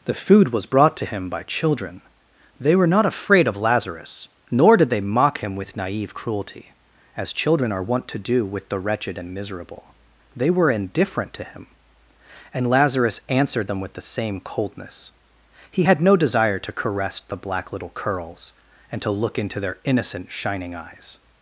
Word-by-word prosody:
The - - -2
food 195 -5 +6
was 115 -5 -2
brought 145 +4 +5
to - - -3
him 95 -5 -6
by 85 -1 -6
children; 100 - -2 0.6
they 155 +6 +4
were 185 -2 +5
not 200 +6 +5
afraid 195 -2 +4
of 105 - 0
Lazarus, 110 +2 -1 0.2
nor 165 - +8
did 160 - +4
they 120 - 0
mock 115 +8 +2
him 100 -2 -5
with 95 -1 -9
naive 100 +2 -6
cruelty, 105 -4 -8 0.4
as - - -4
children 150 -7 +1
are 95 -2 -3
wont 125 +6 -2
to - - -7
do 120 +4 0
with 100 -1 -8
the 100 - -3
wretched 100 -2 -4
and 90 0 -11
miserable. 95 -3 -11 0.4
They 130 +6 0
were 180 -2 +4
indifferent 100 -4 -2
to - - -8
him, - - -17 0.8
and 125 -1 -2
Lazarus 130 -3 +3
answered 130 -5 +1
them 95 -1 -4
with 95 - -9
the 90 - -13
same 105 0 -3
coldness; - - -7 0.6
he 180 - 0
had 185 -3 +5
no 195 +3 +7
desire 110 - +2
to - - -10
caress 100 -5 -2
the - - -10
black - - -6
little - - -9
curls, - - -7 0.4
and - - -7
to - - -1
look 105 +2 -2
into 100 0 -4
their 95 -2 -5
innocent 120 -8 -1
shining 90 -3 -5
eyes. 80 - -12
110 Hz, 180 wpm, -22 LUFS, 95-140 Hz, 0.8 s, nor